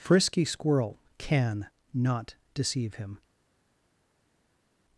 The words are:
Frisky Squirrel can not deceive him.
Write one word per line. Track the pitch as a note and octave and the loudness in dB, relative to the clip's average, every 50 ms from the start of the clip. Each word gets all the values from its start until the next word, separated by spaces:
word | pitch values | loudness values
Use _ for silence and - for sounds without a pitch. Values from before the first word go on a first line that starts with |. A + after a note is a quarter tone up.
Frisky | - - F3 F#3+ - - - F3+ D#3+ | 6 6 6 6 6 2 0 0 0
Squirrel | - - - - D3+ D3 C3+ A#2 G#2 - - _ _ _ | 0 -4 -4 0 0 2 2 0 -2 -6 -14 _ _ _
can | - - - D#3 C#3 B2 A2+ G#2+ G#2 F#2+ - _ _ _ _ - | -14 -4 0 2 2 2 0 -2 -6 -8 -10 _ _ _ _ -2
not | B2+ B2 C3 B2 A#2 A2+ - - _ _ _ _ | -2 0 0 0 -2 -6 -12 -18 _ _ _ _
deceive | - B2+ - - C3+ A#2 G#2+ - | -4 -4 -4 -2 -4 -4 -6 -8
him. | - G#2 G2 G2+ - _ _ _ _ _ _ _ _ _ _ _ _ _ _ _ _ _ _ _ _ _ _ _ _ _ _ _ _ _ _ _ _ _ _ _ | -10 -12 -12 -12 -16 _ _ _ _ _ _ _ _ _ _ _ _ _ _ _ _ _ _ _ _ _ _ _ _ _ _ _ _ _ _ _ _ _ _ _